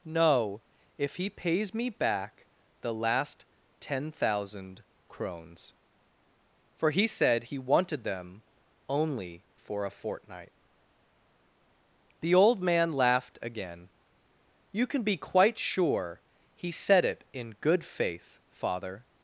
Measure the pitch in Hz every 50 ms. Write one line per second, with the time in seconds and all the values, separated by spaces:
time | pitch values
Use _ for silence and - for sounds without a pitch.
0 | _ 160 160 165 165 160 143 123 113 104 98 113 _ _ _ _ _ _ _ -
1 | 143 135 - - 185 208 - - - 175 165 196 214 185 - 220 240 254 202 _
2 | 135 117 104 98 95 107 _ _ _ _ _ _ _ _ _ _ - 120 113 110
3 | 113 113 117 127 143 - - _ - _ _ _ _ _ _ _ - - 143 131
4 | 143 156 - - 139 110 104 104 101 98 104 98 95 95 95 - - _ _ _
5 | _ _ - - 113 98 87 85 82 85 85 - - - _ _ _ _ _ _
6 | _ _ _ _ _ _ _ _ _ _ _ _ _ _ _ - - 156 135 180
7 | 214 220 - - 156 131 120 117 120 - 147 135 127 127 139 170 185 - 160 131
8 | 107 107 98 92 90 90 92 104 _ _ _ _ _ _ _ _ _ - 135 147
9 | 156 160 143 113 92 87 85 87 _ _ _ _ - - 104 101 101 98 - -
10 | - 110 95 - _ - 95 90 87 - _ _ _ _ _ _ _ _ _ _
11 | _ _ _ _ _ _ _ _ _ _ _ _ _ _ _ _ _ _ _ _
12 | _ _ _ _ - 170 175 180 196 220 247 196 180 180 170 170 170 165 151 135
13 | 127 123 123 127 - - _ - - 120 113 110 95 87 87 87 90 98 _ _
14 | _ _ _ _ _ _ _ _ _ _ _ _ _ _ - 202 247 247 - 269
15 | 214 214 196 - - - - 185 190 233 233 - - - - 190 180 151 120 101
16 | 90 85 85 - _ _ _ _ _ _ _ - - 175 160 - - - 196 185
17 | 143 107 90 - - _ - 131 117 117 107 _ - 147 175 175 147 - - -
18 | 117 95 85 85 - - - _ _ _ _ - - 101 90 92 90 92 95 110
19 | 120 _ _ _